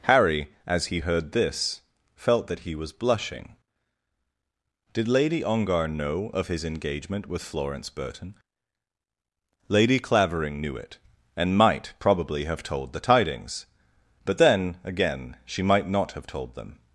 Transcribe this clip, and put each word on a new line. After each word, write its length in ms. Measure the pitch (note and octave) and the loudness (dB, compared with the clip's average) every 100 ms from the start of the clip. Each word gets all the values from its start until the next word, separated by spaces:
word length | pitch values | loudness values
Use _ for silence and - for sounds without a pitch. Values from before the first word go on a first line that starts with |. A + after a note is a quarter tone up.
Harry, 480 | - C3 F#2 D2+ D2 _ | 6 6 6 2 -4 _
as 220 | - F2 - | -4 -2 -2
he 120 | F2 | -4
heard 340 | D#2 E2+ D2+ | 0 -2 0
this, 500 | A#2 E2 - - - _ _ _ _ | -2 -2 -2 -6 -8 _ _ _ _
felt 300 | - A#2 - | 0 0 0
that 140 | F2 | -8
he 140 | F2+ | -6
was 180 | D2+ D#2 | -8 -8
blushing. 640 | - A#2+ A2 - B1+ - - _ _ _ _ _ _ _ _ _ _ _ _ _ | -4 0 0 -2 -12 -16 -20 _ _ _ _ _ _ _ _ _ _ _ _ _
Did 160 | A2 A2+ | -4 2
Lady 360 | B2+ D#3 E3 | 2 2 0
Ongar 440 | F#2+ A2 F#2+ F2 D#2+ | 0 0 2 0 0
know 420 | D2+ D2 E2 G#2+ | -2 -2 -4 -4
of 140 | - F#2 | -4 -4
his 160 | E2+ | -4
engagement 640 | E2 D#2 D2+ D2 - G2 - | -4 -6 -6 -6 -6 -8 -6
with 160 | F2 | -8
Florence 480 | - D#2 C#2 C#2 - | -6 -6 -4 -6 -10
Burton? 440 | - C2 - F2+ G#2+ _ _ _ _ _ _ _ _ _ _ _ _ _ | -10 -10 -10 -16 -18 _ _ _ _ _ _ _ _ _ _ _ _ _
Lady 320 | G#2 A#2 C3 | 4 6 4
Clavering 600 | - A2+ F#2 E2 D2+ D2 | 4 4 4 0 -4 -4
knew 160 | D2+ B1 | -6 -6
it, 220 | - - _ _ _ | -12 -18 _ _ _
and 220 | - F2+ G2 | -2 2 6
might 360 | A2 C#2 - - | 6 4 -6 -2
probably 460 | G2+ G2+ E2 D2 | 2 2 0 -4
have 180 | D#2 D#2+ | -4 -6
told 300 | - C#2+ C2+ | -6 -6 -6
the 60 | C#2+ | -8
tidings; 680 | - B2 E2+ B1+ G1+ - - _ _ _ _ _ | 4 4 4 -4 -10 -14 -14 _ _ _ _ _
but 140 | - C3 | -4 4
then, 400 | E3 G2+ F2+ E2+ | 6 6 0 -6
again, 540 | G2+ F2+ F2+ C2+ B1 - - | -8 -2 -2 -2 -10 -18 -12
she 160 | - | -2
might 260 | F#2+ G2+ D#2+ | 2 2 2
not 240 | G2 F#2 | -2 -2
have 160 | - - | -8 -10
told 280 | C#2+ B1+ - | -10 -10 -12
them. 220 | G#1 C2 _ | -16 -18 _